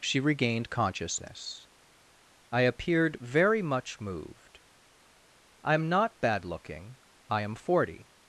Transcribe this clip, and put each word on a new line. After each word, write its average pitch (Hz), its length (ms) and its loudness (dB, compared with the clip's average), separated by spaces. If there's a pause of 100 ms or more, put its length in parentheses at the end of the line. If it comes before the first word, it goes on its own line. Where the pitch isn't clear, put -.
She - 180 0
regained 123 500 0
consciousness. - 960 -4 (840)
I 120 100 2
appeared 165 600 2
very 170 400 2
much 139 400 -4
moved. - 580 -10 (1040)
I 147 100 2
am 160 140 2
not 190 340 0
bad 104 240 2
looking, 87 520 -10 (320)
I 107 120 2
am 107 140 -4
forty. 107 540 0 (180)